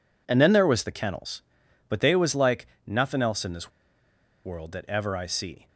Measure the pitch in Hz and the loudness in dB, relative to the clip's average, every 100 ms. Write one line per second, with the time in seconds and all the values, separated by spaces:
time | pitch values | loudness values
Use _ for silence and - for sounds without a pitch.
0 | _ _ - 123 160 214 185 117 - - | _ _ 0 6 6 6 4 2 -2 -6
1 | 104 87 - - _ _ _ _ _ 107 | -6 -6 -12 -16 _ _ _ _ _ 0
2 | 135 180 165 139 131 120 - _ - 104 | 2 4 2 2 0 0 -8 _ -6 -2
3 | 139 143 117 107 101 85 - _ _ _ | -2 0 -2 -2 -8 -10 -14 _ _ _
4 | _ _ _ _ 92 87 80 92 - 104 | _ _ _ _ -12 -12 -10 -12 -6 -4
5 | 104 92 90 - 92 - _ | -2 -6 -6 -8 -8 -14 _